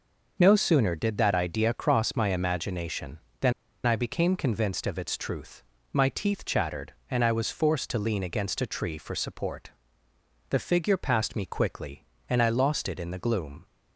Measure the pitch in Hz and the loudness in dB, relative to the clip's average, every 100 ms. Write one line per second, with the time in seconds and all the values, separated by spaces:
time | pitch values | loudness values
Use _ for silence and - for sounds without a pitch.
0 | _ _ _ _ 180 208 - 151 104 80 | _ _ _ _ 6 6 6 4 4 2
1 | 110 107 107 90 90 110 110 - - 127 | 0 2 2 4 0 2 0 2 2 2
2 | 107 - 104 92 90 90 95 90 85 - | 2 0 0 2 0 0 -2 -4 -4 -6
3 | 67 73 _ _ 127 - _ _ 120 110 | -8 -12 _ _ 0 0 _ _ 0 0
4 | 120 - 175 185 139 98 104 92 107 87 | -2 0 0 2 0 0 0 0 -4 -4
5 | 87 - - 82 71 - _ _ _ 143 | -6 -6 -6 -6 -8 -20 _ _ _ 0
6 | 135 - 202 202 - 113 80 76 71 - | 0 0 -4 -4 -2 -2 0 -4 -10 -16
7 | _ 123 120 113 113 - 151 156 - 113 | _ 0 2 2 -2 0 0 0 -2 -2
8 | 107 104 92 110 101 - 123 - 95 80 | 0 -2 -2 -2 -4 -4 -4 -2 -4 -6
9 | - - - - 95 67 - _ _ _ | -6 -6 -6 -4 -6 -6 -14 _ _ _
10 | _ _ _ _ _ 131 - 175 165 190 | _ _ _ _ _ -2 0 0 2 -2
11 | - 117 104 - 95 - 104 - 73 69 | 2 0 0 -4 -6 -2 -2 -2 -10 -12
12 | _ _ _ 123 117 117 139 156 - 85 | _ _ _ 0 2 2 0 0 -6 -6
13 | 85 90 117 110 73 73 - _ _ | -6 -4 -2 -2 -2 -12 -18 _ _